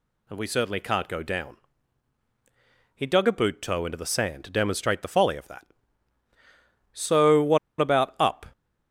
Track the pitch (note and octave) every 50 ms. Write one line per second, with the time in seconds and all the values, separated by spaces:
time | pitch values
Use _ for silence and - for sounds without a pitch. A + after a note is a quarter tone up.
0 | _ _ _ _ _ _ G#2+ G2 A2 G2+ - B2+ A#2 G2 G2+ F#2+ - - A2 F#2+
1 | E2+ - F#2 D#2+ D#2+ E2 F#2 F2+ D#2 C2 A#1+ _ _ _ _ _ _ _ _ _
2 | _ _ _ _ _ _ _ _ _ _ _ _ _ _ _ _ _ _ _ _
3 | C#3 C3 F3 F#3 F#3+ A#3 G3 - A#2+ G2+ - _ - - F#2+ F2 E2+ E2+ E2+ E2
4 | E2 - - - A2+ F2+ D#2 C#2 - G2 F#2 A2 G#2+ G2+ F#2+ - - G#2+ G2+ -
5 | - - - F#3 G3 A#2 D2+ C#2+ - - C#2 B1+ _ _ _ _ _ _ _ _
6 | _ _ _ _ _ _ _ _ _ _ _ _ _ _ _ _ _ _ _ -
7 | - - E3 D3+ D3+ D3+ D#3 D3+ D3 D3 D#3 D#3 _ _ _ - D3 C#3 C#3+ C3
8 | C3+ - - - D#3 G#2 - _ - - _ _ _ _ _ _ _ _